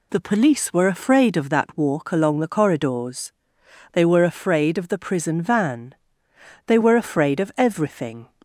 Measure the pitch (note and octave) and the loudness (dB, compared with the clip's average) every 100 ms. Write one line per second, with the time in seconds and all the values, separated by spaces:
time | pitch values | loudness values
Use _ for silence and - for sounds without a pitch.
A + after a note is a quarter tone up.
0 | _ F#3+ - G#3 C#4+ C#4 - F3 F#3+ F3 | _ -6 -2 2 2 2 0 0 0 0
1 | - C4+ B3 F3 C#3 D3 - - D3 C#3+ | 2 4 4 0 -2 -2 -2 -2 -2 -2
2 | - E3 D#3 D3+ D#3 G#3+ G#3 D#3 D3 B2 | -4 0 0 0 -4 0 2 2 -2 -4
3 | B2 B2 - _ _ _ _ - - F3+ | -8 -12 -16 _ _ _ _ -20 -6 0
4 | E3+ F3 F3 - G3 D#3+ D3+ F3 F3 G3 | 4 4 2 0 -2 0 0 -2 -6 -8
5 | - F#3 E3 E3 E3+ A#3+ E3 A#2+ B2 _ | -4 -4 -2 -4 -2 -2 -2 -6 -14 _
6 | _ _ _ _ - - - A3+ A3+ A#3 | _ _ _ _ -20 -20 0 2 4 2
7 | - - D3 C#3 G3 - B3 G3 D3+ - | 0 0 0 0 -4 0 -2 0 -6 -6
8 | A#2+ A2+ A#2 _ | -10 -10 -20 _